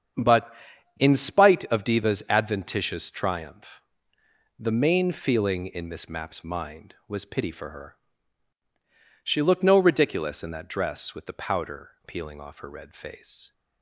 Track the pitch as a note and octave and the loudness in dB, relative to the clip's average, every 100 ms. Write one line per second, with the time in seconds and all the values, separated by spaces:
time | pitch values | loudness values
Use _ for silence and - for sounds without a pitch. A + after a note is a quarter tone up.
0 | _ - B2 A#2 - - - - _ _ | _ -2 4 4 2 -20 -20 -20 _ _
1 | C#3 C#3 - - G3+ F3 - A2 G#2 A#2 | 4 4 2 6 8 6 2 0 2 2
2 | G#2+ G2+ - G#2+ G#2+ G2+ - G#2+ - F2 | 2 0 2 2 2 -4 -2 -4 -4 -4
3 | - - G2 F2 D#2 - - - _ _ | -6 -2 -2 -2 -8 -18 -20 -20 _ _
4 | _ _ _ _ _ _ A2+ A2+ D3 F3+ | _ _ _ _ _ _ -2 0 2 2
5 | F3+ E3 - A#2 G2+ F#2 F#2 F2 E2+ E2 | 0 -2 0 2 2 -2 -4 -8 -10 -10
6 | - E2 D#2+ - E2 F2 D2+ D#2+ F#2 - | -8 -10 -10 -12 -8 -6 -8 -14 -20 -20
7 | _ G2+ - - G2+ - D2 D2 C#2+ _ | _ -8 -6 -6 -6 -10 -14 -14 -18 _
8 | _ _ _ _ _ _ _ _ _ _ | _ _ _ _ _ _ _ _ _ _
9 | _ _ - D3+ D3+ F#3 F#3 G3 F3+ D#3 | _ _ -4 0 2 4 6 6 6 4
10 | C#3+ F#2 D#2 D2 E2 D#2+ E2+ G2+ F2 D2+ | 0 0 -4 -6 -8 -10 -8 -4 -4 -4
11 | - - - - - F#2+ D#2 C#2+ - _ | -8 -10 -14 -12 -4 -4 -4 -12 -16 _
12 | - F2 D#2 D2 D2 - C#2+ D2 D2 - | -12 -10 -10 -12 -16 -16 -16 -14 -18 -16
13 | D2+ - - - - _ _ _ | -16 -16 -14 -14 -14 _ _ _